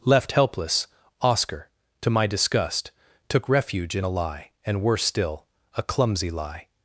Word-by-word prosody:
Left 135 Hz, 0 st, +5 dB
helpless, 135 Hz, -, +2 dB, 0.3 s
Oscar -, -, +1 dB, 0.3 s
(to 115 Hz, -, 0 dB
my 110 Hz, -1 st, +4 dB
disgust) 100 Hz, -1 st, +1 dB, 0.4 s
took -, -, 0 dB
refuge 100 Hz, -11 st, +1 dB
in 95 Hz, -1 st, -1 dB
a 95 Hz, -, -1 dB
lie 80 Hz, -5 st, -5 dB
and, 100 Hz, -2 st, -2 dB
worse 115 Hz, -4 st, +2 dB
still, 75 Hz, -1 st, -1 dB, 0.3 s
a -, -, -1 dB
clumsy 100 Hz, -9 st, 0 dB
lie. 80 Hz, 0 st, -8 dB
95 Hz, 150 wpm, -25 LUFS, 85-115 Hz, 0.4 s, Left